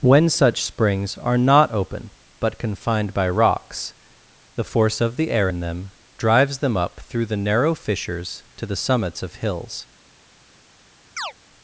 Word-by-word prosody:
When 145 +5 +7
such 135 -6 +3
springs 100 -3 0
are 120 0 +1
not 135 +2 +6
open 100 -4 -4 0.3
but - - -1
confined 105 -1 -2
by 95 -2 +1
rocks, 90 - 0 0.6
the - - -2
force 110 -1 +1
of 115 0 0
the 160 +3 -1
air 105 -4 +2
in 90 -2 -3
them 85 +3 -7 0.3
drives 130 +5 +4
them 130 -6 0
up 90 -1 -3
through 115 -1 -2
the 110 -1 -4
narrow 110 +10 +2
fissures 90 - -5
to - - -7
the - - -4
summits - - -1
of - - -8
hills. - - -6
110 Hz, 150 wpm, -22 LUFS, 100-125 Hz, 0.6 s, When